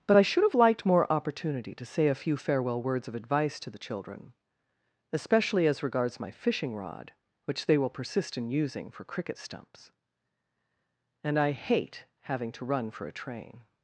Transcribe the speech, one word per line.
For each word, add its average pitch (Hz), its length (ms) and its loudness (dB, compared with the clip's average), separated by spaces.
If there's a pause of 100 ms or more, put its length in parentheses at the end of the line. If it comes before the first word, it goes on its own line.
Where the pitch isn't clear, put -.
But 202 100 8
I 202 60 12
should 339 220 4
have 415 120 4
liked 226 320 6
more 180 260 4
opportunity 147 600 -4
to 123 120 -12
say 156 220 2
a 139 60 4
few 147 220 -2
farewell 127 480 -2
words 127 260 -4
of 117 80 -8
advice 143 460 -2
to - 80 -12
the 104 100 -16
children, - 540 -10 (800)
especially 185 560 2
as 143 160 2
regards 123 360 0
my 90 120 -8
fishing 147 440 -4
rod, 92 380 -10 (320)
which - 200 -6
they 156 120 6
will 135 120 2
persist - 480 -6
in 117 120 -4
using 131 420 -4
for - 120 -16
cricket - 340 -8
stumps; - 540 -18 (1300)
and 151 160 0
I 147 120 4
hate - 540 -2 (160)
having 123 320 -4
to - 120 -10
run 123 260 -2
for 90 160 -10
a 76 40 -10
train. 120 540 -12 (200)